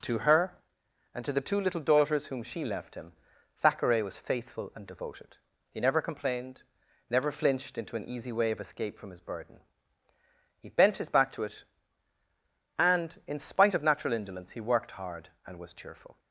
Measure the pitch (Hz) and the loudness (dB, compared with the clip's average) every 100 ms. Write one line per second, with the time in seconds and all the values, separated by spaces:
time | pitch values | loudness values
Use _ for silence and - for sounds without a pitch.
0 | - 117 151 156 185 - _ _ _ _ | -2 0 4 4 2 -8 _ _ _ _
1 | _ 123 120 135 - 202 190 170 143 151 | _ -6 -2 -2 0 0 0 -2 4 6
2 | 147 151 - 131 113 170 135 95 - - | 6 0 -2 -8 -6 -6 -4 -4 -6 -12
3 | 82 - _ _ _ _ 156 - 131 113 | -14 -18 _ _ _ _ 4 4 2 2
4 | 107 - - 131 - - 98 - 98 90 | 0 -6 -4 -4 -4 -8 -8 -10 -14 -8
5 | 82 - - - _ _ _ 113 123 151 | -8 -10 -20 -20 _ _ _ 0 2 2
6 | 156 151 135 123 127 127 _ _ _ _ | -2 -4 -2 -2 -8 -16 _ _ _ _
7 | _ 123 143 139 143 135 - - 113 113 | _ 2 2 2 2 2 -4 -8 -6 -6
8 | 104 123 123 113 113 104 98 - 107 - | -6 -6 -4 0 0 0 -6 -4 -6 -6
9 | 104 87 - 87 - - _ _ _ _ | -14 -12 -8 -8 -8 -20 _ _ _ _
10 | _ _ _ _ _ _ 104 - 202 202 | _ _ _ _ _ _ -4 6 6 4
11 | - 139 131 - 107 - _ _ _ _ | 2 2 2 0 -6 -6 _ _ _ _
12 | _ _ _ _ _ _ _ - 175 180 | _ _ _ _ _ _ _ 0 2 2
13 | 165 - - 147 - - 202 185 151 143 | 0 -10 -8 -4 -2 4 4 6 2 2
14 | 139 117 98 92 90 120 110 117 - - | 0 -2 -2 -8 -10 -8 0 0 0 -8
15 | 92 85 80 _ - 87 85 - 82 80 | -8 -8 -14 _ -14 -12 -12 -12 -14 -16
16 | - - _ | -20 -20 _